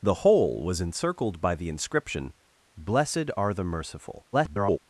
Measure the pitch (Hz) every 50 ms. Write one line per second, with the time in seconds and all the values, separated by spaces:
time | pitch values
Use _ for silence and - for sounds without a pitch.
0 | - 104 92 - - 196 220 175 107 71 57 53 73 90 92 82 90 85 85 -
1 | - 170 180 - 131 107 87 80 92 90 87 78 87 82 78 78 - - - 151
2 | - - - 80 67 65 - _ _ _ _ _ _ _ _ - 78 90 110 135
3 | 147 - - 165 156 143 - - 101 104 101 98 92 87 85 82 78 - - -
4 | - - - - _ _ - 139 156 - - - 202 196 85 - _